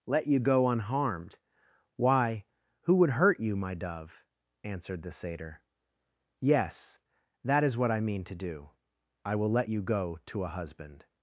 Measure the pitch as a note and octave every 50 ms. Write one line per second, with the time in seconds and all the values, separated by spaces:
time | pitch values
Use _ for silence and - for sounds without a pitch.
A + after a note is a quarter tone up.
0 | _ - C3 D#3 - C#3+ C#3+ C3 A#2+ C3+ C3+ C3 B2+ B2 A#2+ A#2 G#2 G#2 B2+ C#3+
1 | C#3+ B2 F#2+ E2 E2+ - - _ _ _ _ _ _ _ _ _ _ _ _ -
2 | A#2 B2+ C3+ C3 A#2+ A2+ A2+ G#2+ - _ _ _ _ _ _ _ _ E3 F#3 F3+
3 | F3 D3 A#2+ B2 F3 G3+ F#3 - A2+ G#2+ G2+ G2 G2 F#2 F#2 E2+ F#2 F2 E2+ E2
4 | D#2+ E2 - - _ _ _ _ _ _ _ _ - G#2 G2+ F2+ - - F#2+ E2+
5 | D#2+ F2+ - - - F2 E2 D2+ E2 D#2+ D#2+ - _ _ _ _ _ _ _ _
6 | _ _ _ _ _ _ _ _ B2 C3+ D3+ C3+ G2 D#2+ - - - - - _
7 | _ _ _ _ _ _ _ _ - A#2+ C#3 D3 D3+ C#3+ A#2 A#2+ B2 A#2 A2 A2
8 | A2 G#2+ G#2 G2 F2+ - F#2+ F2 F#2 F2 D#2+ D2 D2 C#2+ _ _ _ _ _ _
9 | _ _ _ _ _ G2+ G#2+ G#2 G#2+ G#2+ A2 A#2+ B2 A2+ A2 G#2+ F#2+ G2 A2 G2+
10 | F#2 F2 E2 D#2 _ - - G#2 F#2 E2+ D#2+ F#2 E2+ D2+ C#2+ - D#2 D2 D2 C#2+
11 | - _ _ _